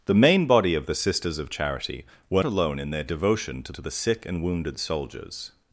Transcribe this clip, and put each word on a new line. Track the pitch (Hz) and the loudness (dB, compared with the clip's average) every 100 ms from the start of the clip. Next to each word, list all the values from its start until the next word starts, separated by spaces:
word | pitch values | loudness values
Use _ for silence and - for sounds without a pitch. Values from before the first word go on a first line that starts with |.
The | - | 4
main | 101 139 190 151 | 6 8 6 6
body | 120 95 | 6 6
of | 78 71 | 0 -2
the | |
Sisters | 78 101 87 87 76 | -2 -2 -2 -4 -6
of | 69 | -8
Charity | - 73 65 - 64 - _ _ | -4 -4 -4 -8 -10 -14 _ _
were | 95 | 0
alone | 131 95 82 69 | 2 2 0 0
in | 71 | -4
their | 76 | -6
devotion | 73 80 98 110 - 64 | -4 0 0 0 -2 -10
to | - | -12
to | - | -10
the | - | -10
sick | - - 110 - | -4 -2 -2 -4
and | 90 | -4
wounded | 87 87 73 67 | -2 -2 -4 -8
soldiers. | - 78 67 - - - - _ _ | -6 -4 -6 -10 -14 -14 -16 _ _